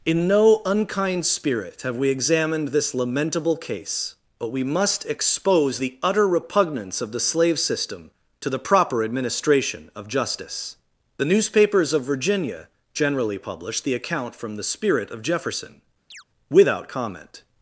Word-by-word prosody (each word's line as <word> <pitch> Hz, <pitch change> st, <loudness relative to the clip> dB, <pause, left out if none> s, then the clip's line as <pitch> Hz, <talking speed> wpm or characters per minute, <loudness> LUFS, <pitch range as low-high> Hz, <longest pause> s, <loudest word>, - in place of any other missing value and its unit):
In 165 Hz, +2 st, +1 dB
no 215 Hz, +2 st, +6 dB
unkind 195 Hz, -3 st, 0 dB
spirit 130 Hz, -, 0 dB
have 130 Hz, -1 st, -4 dB
we 135 Hz, +2 st, 0 dB
examined 155 Hz, +3 st, +1 dB
this 145 Hz, 0 st, 0 dB
lamentable 150 Hz, +6 st, -1 dB
case; -, -, -5 dB, 0.2 s
but 110 Hz, -, -6 dB
we 130 Hz, 0 st, -3 dB
must 200 Hz, +9 st, +1 dB
expose 150 Hz, -3 st, +2 dB
the 130 Hz, +1 st, -4 dB
utter 205 Hz, +3 st, +3 dB
repugnance 165 Hz, -, 0 dB
of 105 Hz, -, -6 dB
the 120 Hz, -, -5 dB
slave 160 Hz, +7 st, +3 dB
system 85 Hz, -, -2 dB, 0.3 s
to -, -, -4 dB
the 130 Hz, -1 st, -5 dB
proper 175 Hz, -, +3 dB
administration 125 Hz, -, 0 dB
of 105 Hz, 0 st, -12 dB
justice. 120 Hz, -2 st, -4 dB, 0.4 s
The 140 Hz, -, -1 dB
newspapers 205 Hz, -4 st, +4 dB
of 155 Hz, -5 st, 0 dB
Virginia 160 Hz, +8 st, -2 dB, 0.2 s
generally 140 Hz, -9 st, -1 dB
publish -, -, -6 dB
the 135 Hz, -, -2 dB
account 125 Hz, -1 st, -5 dB
from 110 Hz, -3 st, -9 dB
the 105 Hz, -, -9 dB
Spirit -, -, 0 dB
of 115 Hz, -, -11 dB
Jefferson, 170 Hz, +7 st, -4 dB, 0.7 s
without 395 Hz, +1 st, +5 dB
comment. -, -, -9 dB
150 Hz, 145 wpm, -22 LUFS, 125-180 Hz, 0.7 s, no